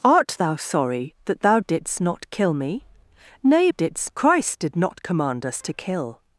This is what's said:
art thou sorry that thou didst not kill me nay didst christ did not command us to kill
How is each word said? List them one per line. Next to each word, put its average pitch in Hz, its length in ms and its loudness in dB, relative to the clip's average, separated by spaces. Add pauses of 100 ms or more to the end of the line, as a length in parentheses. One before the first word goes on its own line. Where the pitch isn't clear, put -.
art 302 360 4
thou 160 160 0
sorry 131 600 -2 (100)
that - 160 -4
thou 214 180 4
didst 165 420 -4
not 175 320 -4
kill 185 220 0
me 147 320 -4 (580)
nay 330 280 4
didst - 460 -2
christ 320 460 2
did 156 160 -4
not 175 260 -2
command 139 440 -4
us - 160 -8
to - 100 -10
kill 147 480 -8 (200)